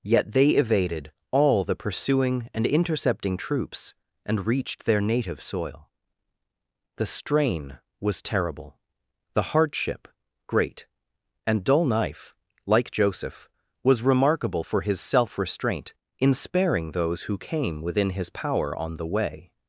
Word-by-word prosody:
Yet 105 0 +2
they 135 +5 +5
evaded 90 - 0 0.2
all 135 -7 +4
the - - -2
pursuing 125 +3 0
and 110 +1 -1
intercepting 150 - 0
troops - - -1 0.3
and 105 -1 -2
reached 130 +3 -2
their 105 -2 +3
native 115 +3 -2
soil. - - -2 1.1
The - - -1
strain 85 - +2 0.2
was 105 -1 0
terrible, 75 -8 -4 0.5
the - - -1
hardship 155 -1 0 0.4
great, - - -1 0.6
and 110 -3 +1
Dull 145 - +4
Knife, 115 -4 -3 0.3
like 110 +4 +2
Joseph, 100 -3 -1 0.4
was 130 -3 +5
remarkable 135 - +2
for - - -2
his 100 -2 0
self 120 -6 +4
restraint 95 -2 -2 0.2
in 135 +1 +4
sparing 150 - +4
those 85 -1 -1
who 100 -2 -4
came 115 - -4
within 95 +4 0
his 90 -1 -2
power 75 - -3
on 80 0 -6
the 80 - -6
way. 85 -3 -4
110 Hz, 130 wpm, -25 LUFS, 90-135 Hz, 1.1 s, they